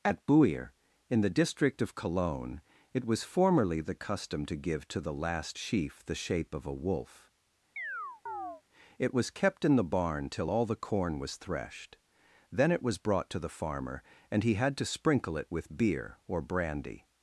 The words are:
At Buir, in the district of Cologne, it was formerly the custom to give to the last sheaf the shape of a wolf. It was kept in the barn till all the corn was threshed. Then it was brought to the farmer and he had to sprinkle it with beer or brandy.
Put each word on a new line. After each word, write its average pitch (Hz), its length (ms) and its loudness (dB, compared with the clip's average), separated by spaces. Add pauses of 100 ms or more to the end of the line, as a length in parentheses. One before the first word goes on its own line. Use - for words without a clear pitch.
At 202 220 0
Buir, 101 480 6 (380)
in 117 100 4
the 101 80 4
district 147 540 2
of 104 120 -2
Cologne, 80 680 -2 (320)
it 123 100 -2
was 113 180 0
formerly 135 600 4
the 92 120 -4
custom 82 520 -4
to 85 100 -4
give 73 320 -4
to - 120 -4
the 78 120 -4
last 80 460 -4
sheaf - 500 -4
the 85 80 -4
shape 82 400 -2
of 73 140 -6
a 69 60 -4
wolf. 73 580 -4 (1700)
It 127 120 -2
was 120 200 0
kept - 340 -2
in 147 120 6
the 95 120 2
barn 78 400 0
till 82 220 -2
all 113 160 2
the 107 100 -2
corn 87 420 -2
was 69 200 -8
threshed. - 600 -8 (540)
Then 131 180 4
it - 140 2
was 113 140 0
brought 98 320 0
to 95 100 -4
the 80 80 -4
farmer 69 560 -6 (260)
and 107 140 2
he 113 120 4
had 131 220 0
to 120 80 -2
sprinkle 117 520 0
it 71 120 -4
with 80 260 -4
beer 78 420 0 (100)
or 87 140 -2
brandy. 73 640 -4 (180)